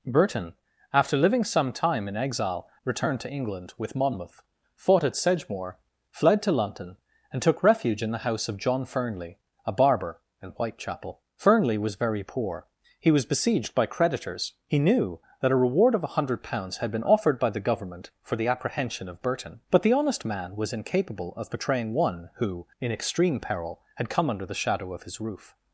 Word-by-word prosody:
Burton, 130 - +2 0.4
after 140 +1 +4
living 185 - +4
some 160 -10 +1
time 120 -9 0
in 100 +1 -6
exile, 110 -9 -2 0.2
returned - - -1
to - - -8
England 105 -10 -6
with 110 -1 -7
Monmouth, 135 -11 -3 0.3
fought 185 -4 +4
at 140 - +1
Sedgemoor, 105 - -1 0.3
fled 210 0 +4
to 205 -3 +2
London, 100 - -3 0.3
and 130 - -5
took 165 - +3
refuge 180 - +4
in 110 - -1
the 115 -1 -5
house 115 -2 -1
of 110 - -4
John 130 +5 -1
Fernley, 115 -10 -5 0.3
a - - -1
barber - - +3 0.2
in - - -13
Whitechapel. - - -7 0.2
Fernley 200 - +5
was 105 0 -3
very 110 -4 -1
poor. - - -5 0.3
He 165 - +4
was 145 -6 +4
besieged - - +1
by - - +4
creditors. - - -1
He 150 - +1
knew 210 - +3 0.2
that 130 0 +4
a - - +5
reward 150 - +5
of 195 -8 +1
a - - -6
hundred 135 -6 -1
pounds 95 -6 -5
had 115 - -3
been 115 0 -3
offered 195 -10 +5
by 115 - +2
the 105 - -5
government 100 -4 -4
for - - -3
the 115 +1 -1
apprehension 125 -4 -2
of 90 0 -13
Burton. 125 -2 -4
But 180 - +6
the 220 - +5
honest 280 -1 +2
man 100 -3 -5
was 110 +3 -3
incapable 110 - -3
of - - -8
betraying 120 -5 -2
one 85 - -1
who, 90 -7 -3
in 120 -3 -2
extreme 165 - +1
peril, 85 -5 -6
had - - -4
come - - +1
under - - -5
the - - -8
shadow 90 -1 -2
of 85 - -11
his 90 - -10
roof. 110 -4 -9
120 Hz, 190 wpm, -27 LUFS, 100-150 Hz, 0.4 s, But